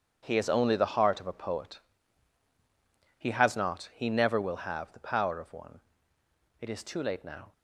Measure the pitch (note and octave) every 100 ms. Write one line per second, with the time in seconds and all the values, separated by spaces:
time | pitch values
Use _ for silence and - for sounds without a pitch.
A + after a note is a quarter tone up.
0 | _ _ - A2+ G2+ G#2+ A#2+ G#2+ G2+ -
1 | G#2+ F#2+ F#2 - - E2+ C2 - _ _
2 | _ _ _ _ _ _ _ _ _ _
3 | _ _ A#2+ A2+ A#2+ A2 F#2+ E2+ - -
4 | A#2 A2+ A#2 A2+ F#2+ E2+ - D#2+ E2 -
5 | - A2+ G2 E2 E2 E2 E2+ D#2+ _ _
6 | _ _ _ _ _ _ A2+ G#2+ - F3
7 | B2+ F#2 E2+ D2+ - _